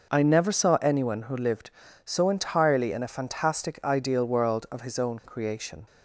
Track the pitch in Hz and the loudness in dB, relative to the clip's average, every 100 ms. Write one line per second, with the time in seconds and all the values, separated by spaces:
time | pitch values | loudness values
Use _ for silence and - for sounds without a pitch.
0 | _ 143 147 160 185 202 185 160 147 143 | _ 2 6 4 4 2 2 4 2 2
1 | 123 107 110 127 120 107 - _ - - | 0 -4 -6 -2 -2 -2 -6 _ -20 -20
2 | - - 180 196 - 170 156 135 120 98 | -6 0 2 0 0 4 4 4 0 -4
3 | 123 - 131 - 160 156 - - 143 139 | -6 -6 -8 -2 -2 0 -6 -6 -2 -2
4 | 131 127 120 123 117 113 - 127 120 117 | 0 0 0 0 2 0 -6 -12 -8 -4
5 | 123 113 - - 110 110 - - 110 _ | -4 -4 -12 -6 -6 -6 -10 -14 -18 _